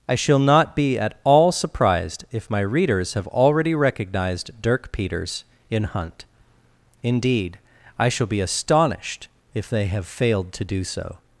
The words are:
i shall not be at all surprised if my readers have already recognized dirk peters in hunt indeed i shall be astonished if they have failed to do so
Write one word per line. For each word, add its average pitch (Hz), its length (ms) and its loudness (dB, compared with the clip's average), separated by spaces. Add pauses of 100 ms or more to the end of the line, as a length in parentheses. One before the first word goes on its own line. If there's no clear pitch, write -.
i 127 80 0
shall 139 240 4
not 143 360 4
be 135 240 0
at 107 240 -2
all 156 280 6
surprised 90 800 0
if 113 180 -8
my 107 100 0
readers 101 540 0
have 95 140 -4
already 151 460 2
recognized 98 760 -2 (100)
dirk 117 300 0
peters 87 540 -6 (240)
in 107 160 -2
hunt 85 400 -8 (760)
indeed 120 560 -2 (400)
i 117 120 2
shall 123 180 -2
be 104 140 -2
astonished - 840 -2 (260)
if - 160 -6
they 104 180 0
have 95 200 -4
failed 101 460 -2
to - 120 -6
do 95 180 -4
so 87 340 -8 (240)